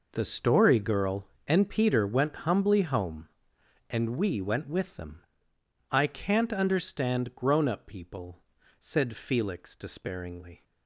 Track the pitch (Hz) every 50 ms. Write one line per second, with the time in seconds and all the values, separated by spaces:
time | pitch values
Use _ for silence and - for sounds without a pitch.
0 | _ _ - 113 107 - - - - 120 123 175 220 190 131 110 101 113 107 101
1 | 98 95 95 104 - _ _ _ _ - 151 185 202 202 - - 220 220 147 113
2 | 104 101 110 131 147 151 - - - 156 180 196 190 202 208 208 180 147 135 113
3 | 98 85 80 78 82 _ _ _ _ _ _ _ _ _ _ _ _ _ - 113
4 | 117 113 120 139 196 208 139 101 92 98 110 131 156 135 156 185 185 - - -
5 | 85 78 76 82 _ _ _ _ _ _ _ _ _ _ _ _ _ _ - 135
6 | 147 147 - - - - 202 220 233 233 214 190 190 190 190 185 - - - -
7 | 131 123 127 123 123 123 _ - 123 131 147 156 156 131 104 - _ - 101 92
8 | 85 _ - 95 90 90 87 _ _ _ _ _ _ _ _ _ - - - 156
9 | 135 120 110 - - - 135 120 107 98 90 - - - - _ - 92 - -
10 | - - 92 90 90 87 87 87 87 87 85 - _ _ _ _ _